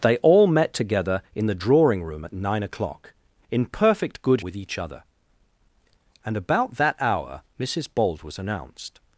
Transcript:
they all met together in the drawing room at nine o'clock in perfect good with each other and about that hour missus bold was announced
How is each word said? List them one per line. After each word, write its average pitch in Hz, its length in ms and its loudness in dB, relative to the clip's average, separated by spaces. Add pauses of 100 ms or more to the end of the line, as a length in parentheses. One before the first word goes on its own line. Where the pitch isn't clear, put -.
they 117 160 4
all 190 300 6
met 160 260 2
together 95 480 -2 (140)
in 110 100 -2
the 104 100 0
drawing 110 480 4
room 78 220 -8
at - 80 -14
nine 101 300 -4
o'clock 95 500 -10 (380)
in 120 160 -2
perfect - 560 0
good 131 180 2
with 90 160 -10
each 98 220 -10
other 78 260 -10 (1200)
and 110 100 -4
about 120 400 -2
that 147 240 0
hour 78 440 -2 (160)
missus 131 280 -6
bold 90 360 -2
was 76 160 -14
announced 95 600 -10 (180)